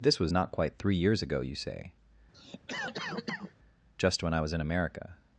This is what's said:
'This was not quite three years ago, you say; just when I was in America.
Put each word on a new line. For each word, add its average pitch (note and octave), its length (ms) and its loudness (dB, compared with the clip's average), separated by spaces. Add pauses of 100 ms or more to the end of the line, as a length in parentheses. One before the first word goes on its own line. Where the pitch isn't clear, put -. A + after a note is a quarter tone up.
'This C#3+ 180 4
was E2+ 140 4
not F2+ 220 2
quite D#2 260 0
three G2+ 180 2
years F#2+ 240 4
ago, C#2+ 200 -2
you C2 160 -6
say; - 360 -10 (2000)
just - 260 0
when E2 100 2
I D#2+ 80 2
was D#2 100 -2
in E2 80 -2
America. E2 600 -2 (180)